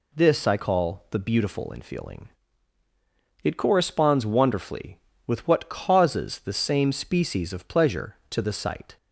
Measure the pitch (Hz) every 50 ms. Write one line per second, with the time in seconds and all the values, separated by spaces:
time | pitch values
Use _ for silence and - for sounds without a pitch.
0 | _ _ _ 151 170 160 147 - - 113 101 101 - - 95 90 87 82 92 -
1 | _ _ - 107 95 113 113 117 104 98 - - - - - 58 - - - -
2 | - - - - - - _ _ _ _ _ _ _ _ _ _ _ _ _ _
3 | _ _ _ _ _ _ _ _ _ 151 151 - - 185 208 185 175 - - -
4 | 156 147 147 135 107 107 104 123 131 135 107 92 - - - - - 95 98 _
5 | _ _ _ _ _ - 120 - - - 165 - - - - - - - 185 190
6 | 180 143 - 95 - - - - _ 98 101 - - - 147 143 139 139 139 -
7 | - - - 175 170 - - 95 85 87 95 92 - _ - 165 165 135 92 -
8 | - - - _ _ _ - - 95 107 101 - - 78 - - - - - _
9 | _ _